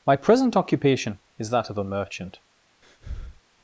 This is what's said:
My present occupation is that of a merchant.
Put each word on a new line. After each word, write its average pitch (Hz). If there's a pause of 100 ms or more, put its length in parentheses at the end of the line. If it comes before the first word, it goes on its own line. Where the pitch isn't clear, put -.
My 139
present 240
occupation 131 (180)
is 110
that 120
of 104
a 101
merchant. 98 (1200)